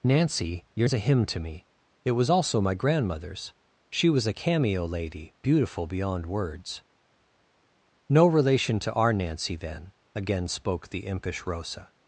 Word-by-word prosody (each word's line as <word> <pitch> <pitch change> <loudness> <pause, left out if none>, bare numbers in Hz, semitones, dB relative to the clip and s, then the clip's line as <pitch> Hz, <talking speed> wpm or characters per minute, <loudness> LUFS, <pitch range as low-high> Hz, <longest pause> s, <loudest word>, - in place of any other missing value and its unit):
Nancy, 125 - +1
your 115 +2 +2
is 120 +4 +3
a - - +1
hymn 125 +1 +3
to - - -3
me, 80 -1 -11 0.4
it 125 - +1
was 125 +6 +2
also 175 -10 +3
my 95 -2 +1
grandmother's. 105 - -2 0.4
She 170 - +3
was 130 -8 +3
a 110 - 0
cameo 105 - 0
lady, 80 -2 -8
beautiful 135 - +1
beyond 95 0 -4
words." 90 -2 -6 1.3
"No 155 +4 +8
relation 135 -9 +4
to 110 +3 -4
our 115 0 +4
Nancy, 90 -2 -3
then," 80 +3 -11 0.2
again 95 -3 -2
spoke 90 -1 -4
the 95 -1 -8
impish 95 -2 -6
Rosa. 85 -2 -8
100 Hz, 155 wpm, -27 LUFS, 90-130 Hz, 1.3 s, No